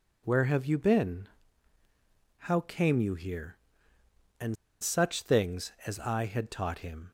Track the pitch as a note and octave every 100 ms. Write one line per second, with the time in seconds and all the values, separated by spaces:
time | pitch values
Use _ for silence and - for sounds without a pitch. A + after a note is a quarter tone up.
0 | _ _ A#2 B2+ C3 C#3+ C3 D3+ G3 A3+
1 | G2 F2 G2 _ _ _ _ _ _ _
2 | _ _ _ _ - F3 - - E3+ C3+
3 | G#2 F2+ F#2 F2 D#2+ - _ _ _ _
4 | _ _ _ _ A#2 A2 _ _ - -
5 | E3+ - - A#2+ F#2 F2+ - - - G2+
6 | A#2+ A2+ A2+ A#2 A2 - F2+ D#2+ F2 D#2+
7 | F2